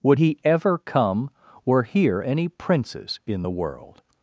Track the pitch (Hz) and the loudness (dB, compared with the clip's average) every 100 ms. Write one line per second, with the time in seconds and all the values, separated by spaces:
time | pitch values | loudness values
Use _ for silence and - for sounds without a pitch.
0 | 135 143 160 147 151 165 196 170 - 139 | 4 4 4 2 0 2 0 -2 -2 0
1 | 107 98 135 _ _ - - 127 117 202 | 2 0 -6 _ _ -8 0 0 2 0
2 | 156 92 113 147 170 - - 170 110 - | 2 0 -2 -4 -4 -8 -2 -2 -2 -12
3 | 98 - - 98 90 90 82 60 - - | -14 -12 -6 -4 -4 -4 -6 -8 -20 -20
4 | _ _ | _ _